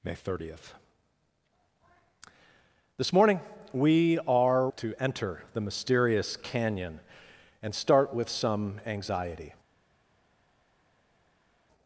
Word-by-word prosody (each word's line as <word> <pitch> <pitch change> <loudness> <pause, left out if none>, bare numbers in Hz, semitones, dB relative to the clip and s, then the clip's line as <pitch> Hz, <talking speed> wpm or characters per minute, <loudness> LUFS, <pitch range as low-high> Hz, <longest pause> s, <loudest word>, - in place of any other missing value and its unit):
May 85 -1 -7
thirtieth. 80 -4 -9 2.2
This 130 +7 -2
morning 200 0 +7 0.3
we 160 +5 +4
are 125 +1 +4
to 110 -2 -6
enter 110 - -4
the 115 - -3
mysterious 110 +1 0
canyon, 95 -9 -5 0.6
and 105 -1 -8
start 135 0 +4
with 120 -1 -3
some 105 -3 -3
anxiety. 90 -5 -6
115 Hz, 80 wpm, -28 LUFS, 95-130 Hz, 2.2 s, morning